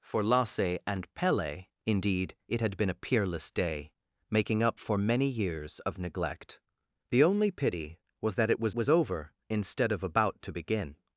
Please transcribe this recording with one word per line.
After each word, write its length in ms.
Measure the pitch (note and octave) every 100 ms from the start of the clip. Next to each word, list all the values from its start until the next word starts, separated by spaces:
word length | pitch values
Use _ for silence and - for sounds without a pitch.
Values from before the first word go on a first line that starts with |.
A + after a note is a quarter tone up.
For 220 | - A2+
Lasse 560 | G#2+ B2+ A#2 - F#2 F2+ -
and 260 | G2 -
Pelle, 540 | - F#3 B2 D#2 D#2 - _
indeed, 500 | - G2+ G2+ F#2 F#2 - -
it 120 | A2+
had 160 | A2
been 140 | F#2 G2
a 80 | F2
peerless 540 | - A#2+ F#2+ E2 -
day, 420 | - F2 D2+ D2+ _ _ _ _
making 340 | G#2+ G#2 G#2+
up 160 | A#2 -
for 180 | - G2+
many 300 | G#2 A#2+ C#3
years 520 | A#2+ F#2+ D#2+ D2+ -
of 180 | F#2+ F#2
neglect. 600 | F2+ F2+ D#2+ - - - _ _ _ _ _
The 120 | B2
only 280 | D#3+ G#3 G#3
pity 480 | - C3 F2 D2+ E2 _ _
was 160 | A2
that 140 | G#2 A2
it 100 | A2+
was 160 | A2+
was 160 | G#2 A2+
over 440 | E3 A#2+ E2+ D2 _ _
instead 440 | G#2+ G#2 - A#2
of 100 | G2+
about 380 | F#2 A2 G#2+ -
to 100 | -
begin. 460 | F2 - A2 D2+ C#2+ _